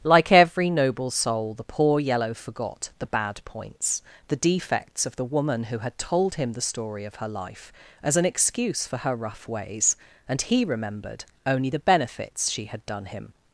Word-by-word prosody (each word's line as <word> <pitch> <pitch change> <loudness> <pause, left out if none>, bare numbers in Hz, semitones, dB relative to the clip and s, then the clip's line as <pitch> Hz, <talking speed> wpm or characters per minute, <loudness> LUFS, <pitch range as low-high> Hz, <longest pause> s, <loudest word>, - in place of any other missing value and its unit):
Like 165 +2 +7
every 175 0 +8
noble 130 -5 +1
soul, 110 -3 0
the 110 - -12
poor 150 +2 +3
yellow 120 -5 0
forgot 110 - -8
the - - -7
bad - - -3
points, - - -3 0.3
the 150 - +1
defects 170 +4 0
of 130 -2 -8
the 130 - -4
woman 145 -3 -1
who 115 0 -5
had 120 +2 -8
told 185 +2 0
him 130 -7 -3
the 125 - -10
story 110 -4 -4
of 105 - -13
her 110 - -6
life 95 -4 -11 0.3
as 150 +4 +2
an 175 - +4
excuse 220 +3 +2
for 130 - -5
her 130 0 -2
rough 110 -2 -10
ways, 110 -1 +2 0.3
and 130 +1 -1
he 245 - +2
remembered 105 - -6 0.2
only 135 0 +1
the 155 +3 -3
benefits 170 -5 +2
she - - -4
had 110 +1 -12
done 100 -2 -8
him. 90 - -13
130 Hz, 185 wpm, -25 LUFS, 110-155 Hz, 0.3 s, every